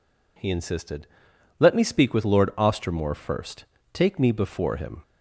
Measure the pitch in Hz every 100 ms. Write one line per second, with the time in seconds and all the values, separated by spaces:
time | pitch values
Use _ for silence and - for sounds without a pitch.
0 | _ _ _ _ 101 87 - 85 - 73
1 | - _ _ _ _ _ - 226 226 -
2 | 135 113 104 101 98 - 107 - - 85
3 | 76 76 - 71 - - - _ _ -
4 | 185 - 127 110 98 - 80 58 64 57
5 | _ _